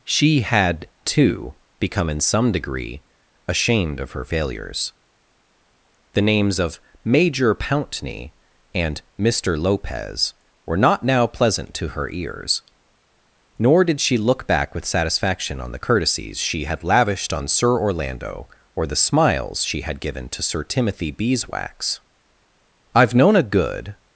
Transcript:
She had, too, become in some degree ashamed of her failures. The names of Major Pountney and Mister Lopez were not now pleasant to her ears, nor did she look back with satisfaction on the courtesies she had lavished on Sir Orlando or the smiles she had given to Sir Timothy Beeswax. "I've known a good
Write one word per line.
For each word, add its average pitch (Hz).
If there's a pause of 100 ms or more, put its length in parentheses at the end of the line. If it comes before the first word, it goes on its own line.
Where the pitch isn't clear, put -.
She 151
had, 92 (180)
too, 101 (240)
become 90
in 76
some 113
degree 65 (440)
ashamed 90
of 67
her 64
failures. 58 (1200)
The 101
names 101
of 85 (240)
Major 131
Pountney 65 (400)
and 80 (160)
Mister 101
Lopez 64 (320)
were 85
not 139
now 123
pleasant -
to 80
her 71
ears, - (960)
nor 151
did 165
she -
look 113
back 71
with 85
satisfaction 82
on 64
the 58
courtesies 78
she 76
had 78
lavished 101
on 71
Sir 120
Orlando 65 (280)
or 82
the -
smiles 90
she -
had 71
given 65
to -
Sir -
Timothy 98
Beeswax. - (960)
"I've 117
known 165
a 175
good 87 (200)